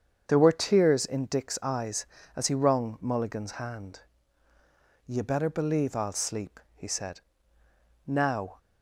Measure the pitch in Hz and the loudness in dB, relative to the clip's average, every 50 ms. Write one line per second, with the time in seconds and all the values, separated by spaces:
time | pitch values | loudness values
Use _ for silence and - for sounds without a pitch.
0 | _ _ _ _ _ - 147 143 151 165 160 - - - 208 196 180 160 143 127 | _ _ _ _ _ 2 6 8 8 8 6 4 0 4 4 6 6 6 4 2
1 | - - - 135 131 - - 135 - - - - - 135 135 123 117 110 107 - | 0 -4 -4 -6 -4 -2 -4 -4 -4 -4 -10 -6 -4 -4 -4 -4 -6 -6 -6 -8
2 | - _ - - - _ _ - 123 - 143 135 139 139 135 127 120 113 110 - | -8 _ -20 -20 -20 _ _ -4 -2 -2 0 4 4 4 4 4 0 -4 -8 -8
3 | - 123 123 117 117 107 - 107 107 104 - - 123 120 117 110 101 95 92 - | -4 -2 -2 -2 -2 -4 -6 -8 -8 -8 -8 -10 -10 -10 -10 -12 -14 -14 -16 -20
4 | _ _ _ _ _ _ _ _ _ _ _ _ _ _ _ _ _ _ _ _ | _ _ _ _ _ _ _ _ _ _ _ _ _ _ _ _ _ _ _ _
5 | _ - 123 123 107 - 139 143 156 160 156 165 156 156 156 156 143 131 - 113 | _ -6 -6 -6 -2 -2 -2 0 -2 -2 -2 -2 -2 0 0 0 0 0 -2 -2
6 | 107 101 92 - - - 113 110 101 - _ - _ _ _ _ - 104 - - | -4 -4 -4 -4 -6 -4 -4 -8 -8 -10 _ -20 _ _ _ _ -10 -8 -6 -6
7 | 104 92 90 - _ _ _ _ _ _ _ _ _ _ _ _ _ _ _ _ | -6 -8 -12 -14 _ _ _ _ _ _ _ _ _ _ _ _ _ _ _ _
8 | _ 139 139 143 143 139 127 107 98 92 - _ _ _ _ _ | _ -4 -2 0 0 0 -2 -4 -6 -8 -14 _ _ _ _ _